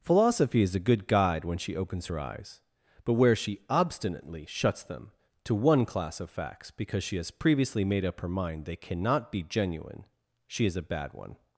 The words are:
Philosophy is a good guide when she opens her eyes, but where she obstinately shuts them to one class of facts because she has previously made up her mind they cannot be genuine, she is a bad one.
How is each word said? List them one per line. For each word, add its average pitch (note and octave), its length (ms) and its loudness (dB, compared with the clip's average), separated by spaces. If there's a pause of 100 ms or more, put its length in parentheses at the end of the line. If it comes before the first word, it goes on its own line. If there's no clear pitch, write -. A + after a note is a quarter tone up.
Philosophy F3 600 4
is F2+ 100 2
a F#2+ 60 0
good G2+ 280 2
guide F2 380 4
when E2+ 140 -2
she F2+ 160 -6
opens F2+ 320 -4
her E2 120 -6
eyes, - 440 -10 (420)
but A#2+ 120 2
where A#2+ 200 6
she - 340 -6
obstinately F2+ 760 -2
shuts - 360 0
them C2 300 -14 (320)
to - 100 -2
one B2+ 320 4
class E2 360 -6
of F2 100 -10
facts - 400 -10
because G2+ 320 -4
she - 140 -6
has E2 140 -6
previously C3+ 520 0
made G2 220 0
up F2+ 160 -6
her F2+ 80 -6
mind F2 340 -4
they E2+ 140 -8
cannot A#2 520 -2
be G2 140 -4
genuine, F2 600 -4 (420)
she - 180 -2
is F2+ 120 0
a F2+ 40 -4
bad D2 320 -8
one. G1+ 260 -16 (180)